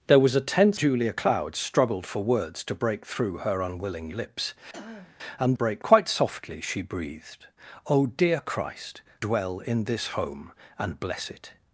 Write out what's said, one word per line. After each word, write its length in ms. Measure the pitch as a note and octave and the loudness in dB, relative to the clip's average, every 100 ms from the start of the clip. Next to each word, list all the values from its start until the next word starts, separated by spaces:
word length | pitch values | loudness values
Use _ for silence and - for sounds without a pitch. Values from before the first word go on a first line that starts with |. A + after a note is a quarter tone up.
| - | 8
There 120 | C#3 | 8
was 160 | C3+ | 8
a 60 | C3+ | 4
tense 380 | C3+ - G#3 | 0 6 6
Julia 400 | G3+ D3 B2+ A#2 | 6 0 2 0
Cloud 400 | - G3 G#2 D2+ | 0 0 0 -2
struggled 520 | - - - A#2+ F#2+ - | -6 0 4 4 0 -4
for 180 | A2 | -4
words 400 | G2+ A#2+ E2 - | 0 0 0 -8
to 100 | - | -8
break 320 | G2+ A#2 G#2+ - | -2 -2 -2 -6
through 320 | - A2 E2 | -2 -2 0
her 240 | G#2+ F#2+ | -2 -2
unwilling 480 | F#2 F2+ G2 E2 D#2+ | -2 -4 -6 -6 -8
lips, 440 | G2 - - - - - - G#3+ G#3+ F3+ _ - - | -8 -8 -8 -8 -10 -18 -16 -14 -16 -18 _ -16 -2
and 160 | B2+ | 0
break 320 | C3 A#2 G#2+ | 2 0 -2
quite 280 | - A3 F3 | 6 6 6
softly 520 | - A#2 - - D#2+ | 0 0 -2 -12 -10
she 200 | - G2+ | -6 -6
breathed: 640 | F2 F#2 D2+ D#2 - - - _ - - - | -6 -6 -6 -10 -16 -20 -20 _ -20 -18 0
"O 200 | C#3+ C3+ | 2 2
dear 340 | - F3 D#3 | 2 0 0
Christ, 600 | - - D2 - - - _ _ | -2 -4 -6 -8 -16 -16 _ _
dwell 400 | G#2 A2 F#2 F#2 | -2 0 -2 -6
in 260 | - A#2 | -2 -2
this 240 | G#2+ A2+ - | 0 -4 -4
home, 440 | - D#2 C#2+ D#2 - - - | -4 -4 -6 -14 -20 -20 -6
and 220 | G2+ D2 | -6 -4
bless 300 | F#2 - - | -6 -6 -8
it. 240 | - - - _ | -12 -18 -20 _